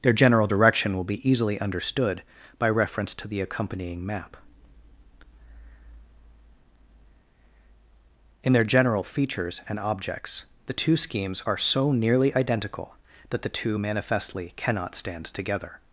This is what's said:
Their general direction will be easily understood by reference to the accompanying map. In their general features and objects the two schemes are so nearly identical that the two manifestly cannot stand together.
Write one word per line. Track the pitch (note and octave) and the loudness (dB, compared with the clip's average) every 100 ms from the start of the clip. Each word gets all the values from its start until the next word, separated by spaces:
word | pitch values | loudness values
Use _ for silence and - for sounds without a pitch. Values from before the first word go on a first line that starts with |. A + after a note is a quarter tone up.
Their | B2+ | 4
general | A#2 C3 A#2 G#2 | 6 6 6 4
direction | G2+ A2+ - G#2+ F#2 | 6 6 6 -2 -2
will | |
be | F2+ G#2 C3 | -4 -2 2
easily | B2+ A2 G#2 | 2 2 -2
understood | G#2 F2+ - - A#2 F2+ - - - _ | -4 -4 -4 -2 -2 -2 -10 -20 -20 _
by | A2+ | 0
reference | A2 G#2 - G2+ - | 2 0 -2 -4 -6
to | G#2+ | -6
the | G#2 | -6
accompanying | F#2 - G#2 F#2+ F2 F2 F#2 | -4 -4 -6 -6 -8 -8 -6
map. | G2+ - - - - - - - - - - - - - - - - - - - - - - - - _ _ - - - _ _ _ _ _ _ _ _ _ _ _ _ _ | -8 -10 -20 -20 -20 -20 -20 -20 -20 -20 -20 -20 -20 -20 -20 -20 -20 -20 -20 -20 -20 -20 -20 -20 -20 _ _ -20 -20 -20 _ _ _ _ _ _ _ _ _ _ _ _ _
In | C3 | 2
their | B2 | 4
general | A2 B2+ B2+ G#2+ | 6 4 4 0
features | - - C3+ - F2 - - | -2 -4 -2 -4 -6 -8 -10
and | G#2+ | -6
objects | G#2 G2+ F#2+ F2 - - - - - | -4 -4 -6 -8 -6 -8 -8 -18 -8
the | |
two | - - D#3+ | -4 0 0
schemes | - G#2+ G2 F#2 | 0 -4 -4 -4
are | - G2 | -4 0
so | - C3+ C#3 | 2 2 2
nearly | B2+ A2+ B2+ C3+ | 2 2 4 2
identical | C3 B2+ A2 G2+ - - - _ - - | 2 0 -2 -4 -8 -14 -18 _ -20 -8
that | A#2+ | -6
the | - | -4
two | - A#2 G#2+ | -4 -2 -2
manifestly | G#2 G#2+ - G#2 - - E2+ - | -2 -4 -2 -4 -2 -8 -10 -6
cannot | - G#2 F2+ - | -2 -2 -2 -4
stand | G2 E2+ D#2+ | -6 -10 -10
together. | - F#2+ G2+ E2+ - _ | -8 -4 -6 -6 -16 _